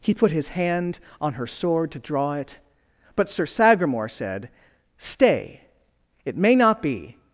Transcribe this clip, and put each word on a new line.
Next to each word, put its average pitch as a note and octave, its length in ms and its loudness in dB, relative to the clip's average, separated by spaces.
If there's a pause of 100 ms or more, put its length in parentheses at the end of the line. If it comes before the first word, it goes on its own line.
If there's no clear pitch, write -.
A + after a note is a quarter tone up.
He G#3+ 120 0
put G#3+ 180 2
his D#3 180 -4
hand F3 500 -2 (220)
on D3 120 -2
her A#2+ 140 -6
sword E3 440 -2
to C#3+ 80 -14
draw C#3+ 340 -2
it, C#3+ 240 -10 (580)
but G3+ 140 0
Sir - 160 -2
Sagramor E3 640 2
said: G2+ 420 -8 (480)
"Stay, - 640 0 (640)
it C3+ 120 -6
may G#3 200 4
not A3 260 4
be. A2+ 380 -6 (140)